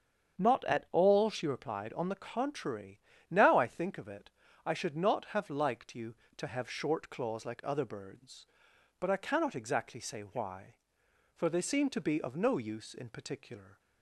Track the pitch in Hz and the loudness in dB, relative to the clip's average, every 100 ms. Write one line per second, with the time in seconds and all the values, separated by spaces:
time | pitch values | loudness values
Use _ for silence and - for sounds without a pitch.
0 | _ _ _ - 202 262 - 147 - - | _ _ _ 2 4 4 2 0 2 6
1 | 190 202 214 - 156 123 131 101 110 - | 8 8 4 0 -2 -2 -4 -6 -4 -4
2 | 175 196 - 226 285 285 156 107 95 98 | -4 -4 -6 -2 -2 -2 -6 -6 -8 -18
3 | _ - _ 170 269 196 120 - 175 175 | _ -20 _ 6 8 8 4 0 -4 -4
4 | 107 101 - _ _ - 160 165 175 143 | -10 -12 -14 _ _ -10 -4 -2 -2 0
5 | 196 - - 214 180 143 143 117 - 127 | 2 2 0 -4 -2 0 0 0 -10 -10
6 | 113 - _ - - 123 123 - 151 160 | -10 -12 _ -10 -6 -6 -6 -4 0 0
7 | - - 120 110 120 113 - 143 123 104 | -2 -6 -4 -4 -8 -8 -4 -2 -2 -8
8 | 98 - - - - _ _ _ _ _ | -12 -18 -20 -20 -20 _ _ _ _ _
9 | 175 190 - 294 302 139 110 131 - 117 | -2 -2 0 0 0 -2 -2 -2 -2 -12
10 | - 117 101 127 101 92 107 _ _ _ | -10 -10 -8 -6 -6 -8 -16 _ _ _
11 | _ _ _ _ 170 170 - 285 285 226 | _ _ _ _ 0 0 0 2 2 0
12 | 160 151 - 139 233 214 107 110 - - | 0 0 -2 0 2 2 -2 -6 -10 -12
13 | 120 - - 143 - 107 95 101 _ _ | -12 -12 -8 -10 -10 -16 -16 -20 _ _